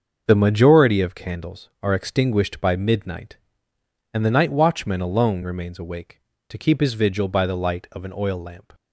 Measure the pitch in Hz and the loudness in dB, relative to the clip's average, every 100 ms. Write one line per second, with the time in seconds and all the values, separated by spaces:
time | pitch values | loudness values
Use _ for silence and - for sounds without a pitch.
0 | _ _ - 104 104 104 131 156 131 101 | _ _ 2 4 4 6 6 8 6 2
1 | 90 - 92 87 85 90 - _ 101 95 | -2 -6 -10 -8 -10 -14 -20 _ -2 -2
2 | - - 131 104 98 - 95 92 104 113 | -2 -2 0 0 -2 -2 -2 0 0 -2
3 | 90 85 - - _ _ _ _ _ _ | -2 -12 -14 -20 _ _ _ _ _ _
4 | _ 113 110 127 156 143 160 - - 90 | _ -2 2 2 0 2 2 0 -4 -4
5 | 90 101 120 92 90 90 87 90 85 87 | -2 2 2 0 -6 -8 -8 -10 -10 -10
6 | 82 - _ _ _ 110 - 147 143 113 | -12 -20 _ _ _ -4 0 2 0 0
7 | 107 98 98 98 92 92 90 87 - - | 0 0 -2 0 0 -2 -4 -6 -10 -14
8 | 92 95 101 92 85 90 _ _ _ | -12 -6 -6 -6 -10 -18 _ _ _